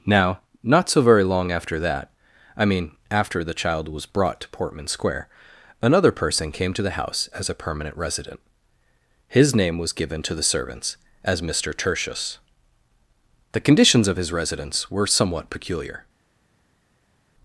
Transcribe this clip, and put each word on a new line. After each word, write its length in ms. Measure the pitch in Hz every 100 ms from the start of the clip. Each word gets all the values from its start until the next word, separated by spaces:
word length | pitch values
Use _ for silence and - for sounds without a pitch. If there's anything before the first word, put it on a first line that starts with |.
"Now, 340 | - 104 92 101 _ _
not 260 | - 156 180
so 120 | 160
very 220 | 120 110
long 280 | 95 92 90
after 280 | 85 - 80
that 320 | 85 69 - _ _ _ _ -
I 80 |
mean, 260 | 104 92 82 _ _
after 320 | 104 104 90
the 100 | 82
child 340 | 80 90 80 80
was 200 | 76 -
brought 340 | 101 90 -
to 80 | -
Portman 380 | - 87 78 73
Square 400 | - 101 67 - _ - - - _
another 320 | 117 175 160
person 400 | - 82 - 78
came 220 | - 92
to 80 | 92
the 160 | 98 -
house 320 | - - -
as 160 | - 98
a 40 |
permanent 400 | - - 76 76
resident. 440 | 73 78 - - - _ _ _ _ _ _ _ _ _
His 260 | 123 143
name 240 | 117 90 85
was 140 | 82
given 320 | - 78 78
to 100 | -
the 80 | 80
servants 560 | - 71 62 62 - - _ _
as 200 | - 87
Mister 280 | 82 - -
Tertius. 680 | - - 82 - - - - _ _ _ _ _ _ _ _ _ _ _
The 100 | 110
conditions 460 | - 156 240 123 98
of 100 | 92
his 140 | 82
residence 580 | 85 80 76 73 - -
were 160 | 95
somewhat 460 | 104 - 101 82 -
peculiar. 520 | - - 85 - - _ _ _ _ _ _ _ _ _ _ _ _ _ _